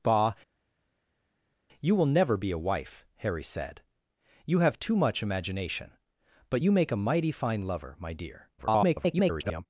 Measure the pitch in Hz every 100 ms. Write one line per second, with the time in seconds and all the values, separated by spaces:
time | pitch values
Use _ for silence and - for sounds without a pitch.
0 | - 110 107 - _ _ _ _ _ _
1 | _ _ _ _ _ _ _ _ 151 208
2 | 147 156 156 104 101 82 87 90 - -
3 | _ _ 110 82 - - 69 - _ _
4 | _ _ _ _ - 175 165 - - 220
5 | 135 - 107 95 90 95 90 - - _
6 | _ _ _ _ _ 127 175 202 160 110
7 | 104 165 160 - 120 110 95 87 69 73
8 | 82 82 82 - - _ 214 220 190 156
9 | 175 175 185 78 - 80